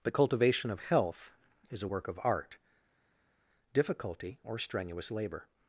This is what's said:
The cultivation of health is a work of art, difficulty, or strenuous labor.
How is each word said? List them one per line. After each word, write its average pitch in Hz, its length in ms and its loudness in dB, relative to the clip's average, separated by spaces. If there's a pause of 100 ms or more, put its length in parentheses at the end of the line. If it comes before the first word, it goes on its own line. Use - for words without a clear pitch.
The 117 80 0
cultivation 123 600 4
of 95 80 -4
health 107 500 0 (400)
is 101 140 -6
a 101 40 -4
work 95 220 -2
of 90 160 -8
art, 101 340 0 (1160)
difficulty, 104 680 0
or 113 160 -8
strenuous 87 520 -4
labor. 104 360 -4 (220)